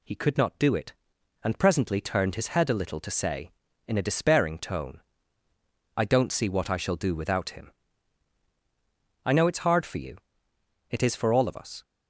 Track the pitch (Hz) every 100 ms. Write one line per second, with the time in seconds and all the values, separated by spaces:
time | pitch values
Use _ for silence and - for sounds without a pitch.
0 | _ 107 151 143 117 _ 147 92 - _
1 | _ _ _ _ 110 110 196 156 117 101
2 | - 101 95 95 - 170 147 110 87 80
3 | - - 90 71 80 _ _ _ - 107
4 | 95 - - 156 82 80 - 87 67 -
5 | _ _ _ _ _ _ _ _ _ -
6 | 107 127 127 - 104 92 90 92 - 87
7 | 98 80 80 92 - - - _ _ _
8 | _ _ _ _ _ _ _ _ _ _
9 | _ _ - 147 170 - 170 170 - 151
10 | 127 - _ _ _ _ _ _ _ 117
11 | 123 - 113 120 113 - - - _ _